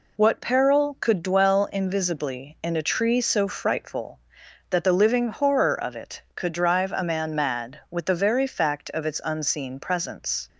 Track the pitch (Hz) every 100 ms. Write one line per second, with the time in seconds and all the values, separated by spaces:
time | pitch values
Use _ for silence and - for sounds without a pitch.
0 | _ - 214 - - 254 269 285 294 277
1 | - 190 175 190 196 196 202 196 190 196
2 | 180 160 143 127 139 - 170 160 151 -
3 | 226 247 240 220 196 - 208 - - 127
4 | 110 - _ - - - _ 180 190 180
5 | 214 240 240 - 277 277 165 - 123 120
6 | - - _ - 175 165 175 180 190 -
7 | 175 160 160 151 143 120 120 131 _ 175
8 | 170 170 202 247 269 - 156 147 - 160
9 | 156 147 - 156 151 156 131 131 - 180
10 | 135 104 - - -